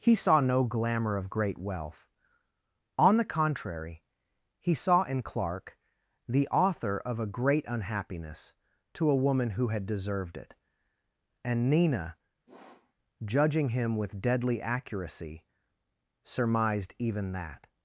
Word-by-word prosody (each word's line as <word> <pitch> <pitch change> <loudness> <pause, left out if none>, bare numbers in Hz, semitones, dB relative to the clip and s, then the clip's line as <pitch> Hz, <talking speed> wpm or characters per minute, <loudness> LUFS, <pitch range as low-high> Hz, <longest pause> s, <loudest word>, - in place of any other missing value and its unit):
He 235 -1 +7
saw 160 -7 +6
no 130 -1 +3
glamour 115 -2 0
of 95 -1 -4
great 105 -3 -2
wealth. 85 -5 -8 0.9
On 200 +4 +7
the 230 - +4
contrary, 85 - -3 0.5
he 175 -1 +1
saw 180 +4 +5
in 135 -6 -3
Clark - - -6 0.5
the 135 +3 +2
author 135 - +1
of 120 +1 -5
a 110 - -1
great 135 +8 +1
unhappiness 100 -8 -6 0.4
to 155 -2 +2
a 140 - +5
woman 130 -3 +2
who 125 +5 0
had 110 -3 -3
deserved 100 -3 -4
it. - - -16 0.9
And 120 +1 +1
Nina, 135 - +2 1.1
judging 145 +5 +2
him 115 -2 -1
with 100 -2 -5
deadly 125 -1 +1
accuracy, 90 -9 -5 0.8
surmised 110 -5 0
even 105 -5 -3
that. 85 -7 -9
115 Hz, 125 wpm, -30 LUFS, 100-135 Hz, 1.1 s, He